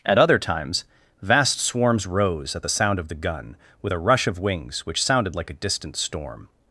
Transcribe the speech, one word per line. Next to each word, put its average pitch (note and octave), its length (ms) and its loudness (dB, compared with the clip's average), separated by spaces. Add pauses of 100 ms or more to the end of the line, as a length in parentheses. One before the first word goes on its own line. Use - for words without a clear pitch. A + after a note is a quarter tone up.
At G2+ 140 4
other D3 220 6
times D#2+ 440 -4 (380)
vast C3 380 4
swarms A#2 480 2
rose F2+ 480 0
at E2+ 80 -6
the E2+ 80 -6
sound G2+ 280 2
of D#2+ 120 -6
the E2 60 -6
gun D2 420 -6 (240)
with G2+ 120 -2
a F2+ 60 0
rush A2+ 300 2
of F#2+ 100 -2
wings F2 480 -4
which E2 180 -4
sounded A2 320 0
like E2 140 -6
a D#2 60 -10
distant E2 420 -6
storm. A#1+ 520 -8 (220)